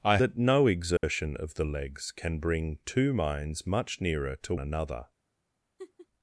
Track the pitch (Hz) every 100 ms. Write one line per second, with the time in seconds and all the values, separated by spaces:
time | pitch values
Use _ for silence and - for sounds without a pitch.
0 | 107 104 127 117 123 139 135 87 87 87
1 | 78 - 78 69 78 - 78 73 69 69
2 | - - 82 80 82 80 80 76 - -
3 | 139 123 76 73 76 76 - 104 131 -
4 | 90 76 67 67 - 85 69 78 73 60
5 | - _ _ _ _ _ _ _ 381 _
6 | 349 _